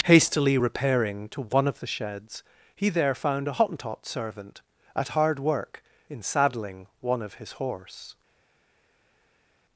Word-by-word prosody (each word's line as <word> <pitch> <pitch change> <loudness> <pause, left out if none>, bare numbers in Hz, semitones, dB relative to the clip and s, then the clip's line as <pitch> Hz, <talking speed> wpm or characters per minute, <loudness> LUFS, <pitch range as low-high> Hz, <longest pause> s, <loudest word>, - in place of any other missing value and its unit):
Hastily 150 -5 +8
repairing 120 -5 +1
to 140 - -7
one 135 +3 +2
of 140 - -2
the - - -8
sheds, 105 -1 -6 0.3
he 205 +1 +1
there 145 -6 +2
found 140 0 -1
a 145 - -2
Hottentot 160 - -1
servant 110 -5 -7 0.3
at - - -1
hard 155 -1 +2
work 145 0 -2 0.3
in - - -10
saddling 105 -7 0
one 125 -2 -1
of 105 - -10
his - - -12
horse. - - -8
135 Hz, 135 wpm, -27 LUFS, 110-145 Hz, 0.3 s, Hastily